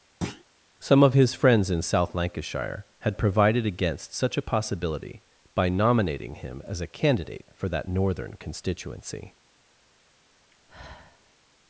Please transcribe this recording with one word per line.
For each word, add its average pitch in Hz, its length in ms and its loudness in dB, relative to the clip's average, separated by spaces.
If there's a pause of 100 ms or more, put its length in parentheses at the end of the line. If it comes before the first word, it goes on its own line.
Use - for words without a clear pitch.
(800)
Some 139 220 6
of 135 80 6
his 131 220 6
friends 110 360 4
in 85 120 0
South 87 320 0
Lancashire 73 720 -4 (140)
had 107 180 -4
provided 110 480 2
against 87 480 -2
such - 240 -2
a 139 40 -2
possibility 87 800 -4 (320)
by 92 140 2
nominating 90 680 0
him 64 280 -12
as 87 160 -8
a 85 80 -6
candidate 95 560 -2 (100)
for - 140 -6
that 82 220 -4
northern 90 460 0
constituency. - 1000 -8 (2250)